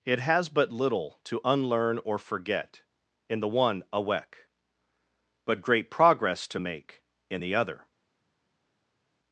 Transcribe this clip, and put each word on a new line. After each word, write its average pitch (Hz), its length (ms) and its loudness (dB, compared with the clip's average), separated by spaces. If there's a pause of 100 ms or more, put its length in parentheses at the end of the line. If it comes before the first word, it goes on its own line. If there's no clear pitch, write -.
It 127 160 0
has 160 300 0
but 143 220 2
little 113 540 -2
to 117 200 -4
unlearn 120 580 2
or 107 140 -2
forget 95 640 -6 (480)
in 110 120 -2
the 104 80 -2
one 110 340 0 (100)
awek, 101 540 -4 (960)
but 110 160 -2
great 113 300 0
progress 120 580 2
to - 120 -6
make 85 420 -8 (300)
in 90 100 -4
the 90 160 -4
other. 104 300 -2 (1500)